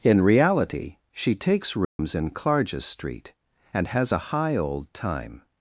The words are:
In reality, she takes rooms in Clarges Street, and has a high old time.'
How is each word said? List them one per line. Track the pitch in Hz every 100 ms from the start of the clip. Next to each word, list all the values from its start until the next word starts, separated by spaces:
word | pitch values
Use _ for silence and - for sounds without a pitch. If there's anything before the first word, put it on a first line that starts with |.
In | - 101
reality, | 95 117 165 190 87 76 - - _
she | - -
takes | 107 185 202 -
rooms | 110 92 - 78
in | 85 78
Clarges | - 151 147 127 69
Street, | - - 73 60 - _ _ _ _
and | 98 90
has | 123 90
a | 87 -
high | 151 160
old | 131 73 71 73
time.' | - 98 73 57 53 _ _